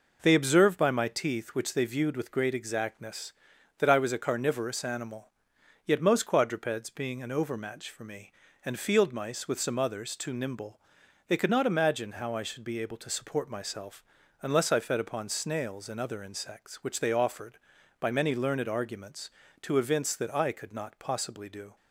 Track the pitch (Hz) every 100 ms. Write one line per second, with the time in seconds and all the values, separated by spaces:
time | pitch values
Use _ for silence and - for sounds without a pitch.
0 | _ _ 165 160 135 160 202 180 147 123
1 | 117 - 160 120 - 131 - 139 120 127
2 | 151 135 113 131 131 127 110 113 110 _
3 | 113 - - _ _ _ _ _ 139 139
4 | 131 120 - 120 139 147 117 - 127 120
5 | 113 110 - _ _ _ _ _ - 147
6 | 175 233 - 156 117 117 123 110 - -
7 | 135 127 120 135 147 120 104 123 - -
8 | 110 101 101 _ _ _ - 120 - 214
9 | 185 117 107 123 - 127 - 123 131 104
10 | 120 - - 123 131 120 107 - _ _
11 | _ _ _ 175 170 240 254 160 160 135
12 | 104 101 120 113 107 - 117 117 110 113
13 | - - - 151 - 107 98 107 98 -
14 | _ _ _ _ 139 147 160 123 - 123
15 | 113 117 107 - 156 156 117 98 104 110
16 | 123 107 98 95 - 107 - - 131 -
17 | 120 117 123 - 110 - _ _ _ _
18 | 120 123 151 120 131 139 113 110 123 104
19 | 101 - - _ - _ - 143 120 151
20 | 139 - 117 143 156 - 101 107 104 _
21 | - 131 - 107 101 101 101 _ _